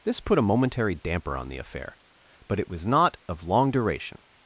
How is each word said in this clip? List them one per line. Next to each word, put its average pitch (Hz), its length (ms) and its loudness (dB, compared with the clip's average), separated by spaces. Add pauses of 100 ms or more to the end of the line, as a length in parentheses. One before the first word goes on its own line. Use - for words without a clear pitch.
This 233 160 -2
put 190 200 4
a 110 80 4
momentary 113 480 2
damper 78 420 -4
on 65 120 -8
the 65 100 -8
affair, - 380 -12 (500)
but 101 120 -2
it - 100 -4
was 85 160 -6
not 151 320 2 (120)
of 85 140 -8
long 113 280 2
duration. 107 480 -2 (260)